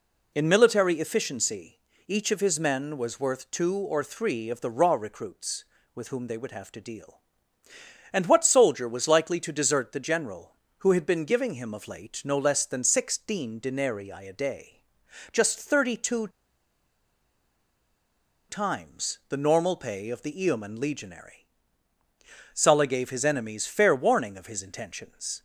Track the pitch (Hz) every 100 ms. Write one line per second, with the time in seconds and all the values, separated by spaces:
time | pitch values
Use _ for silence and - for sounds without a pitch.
0 | _ _ _ 147 160 196 233 214 185 160
1 | 156 220 - 131 - 104 82 _ _ _
2 | - 208 208 196 196 156 156 135 147 147
3 | 117 - 135 127 - - 175 196 202 151
4 | 139 - 220 120 113 120 127 113 175 139
5 | 107 - 107 - - - - _ _ -
6 | 113 131 120 113 123 101 95 110 101 107
7 | - _ _ _ _ _ _ - - -
8 | - 196 180 330 - 269 202 127 120 120
9 | 156 160 160 175 160 147 135 143 120 143
10 | 127 165 131 87 - _ _ _ 190 180
11 | 156 170 151 240 262 127 120 104 - 90
12 | 98 - 139 143 143 139 - 127 123 262
13 | 247 - - 202 120 113 131 131 135 104
14 | 98 104 98 92 139 92 - _ _ _
15 | _ - - - 214 - - 285 254 226
16 | - 233 214 _ _ _ _ _ _ _
17 | _ _ _ _ _ _ _ _ _ _
18 | _ _ _ _ _ - 202 127 78 -
19 | - - _ 139 147 165 175 175 120 98
20 | 107 120 151 190 185 120 104 110 143 135
21 | 101 82 - - _ _ _ _ _ _
22 | _ _ _ - - - 170 147 143 127
23 | 123 127 143 143 110 107 - - 208 135
24 | 175 247 107 98 - 104 95 - - -
25 | 107 _ - -